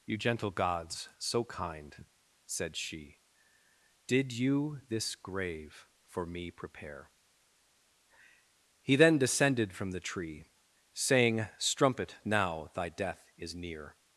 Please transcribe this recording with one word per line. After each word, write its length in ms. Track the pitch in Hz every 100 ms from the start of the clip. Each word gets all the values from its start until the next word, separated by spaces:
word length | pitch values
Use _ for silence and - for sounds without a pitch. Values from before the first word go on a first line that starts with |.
You 120 | - 107
gentle 340 | 120 120 104
gods 600 | 92 90 85 82 - - _
so 260 | - 120
kind, 640 | 117 - 87 78 73 - 82 _ _ _ -
said 300 | - 85 80
she, 440 | - 80 71 - _ _ _ _ _ _ _ _ -
Did 240 | 127 135
you 500 | 117 131 143 151 143 -
this 260 | 110 -
grave 760 | - - 95 90 80 76 - - _
for 220 | _ - 85
me 260 | 87 87
prepare? 600 | - - - 78 71 69 _ _ _ _ _ _ _ _ _ _ _ - _ _ _ _ _
He 140 | - 135
then 220 | 165 156
descended 560 | 127 - 139 120 104
from 180 | - 98
the 80 | 90
tree, 460 | - 98 82 76 78 _ _ _ _
Saying, 540 | - - 131 117 113 107 -
strumpet 580 | - - 139 117 92 -
now 480 | 104 107 95 80 78
thy 160 | - 87
death 400 | 82 95 82 - -
is 160 | 85
near. 440 | 85 87 78 76 _ _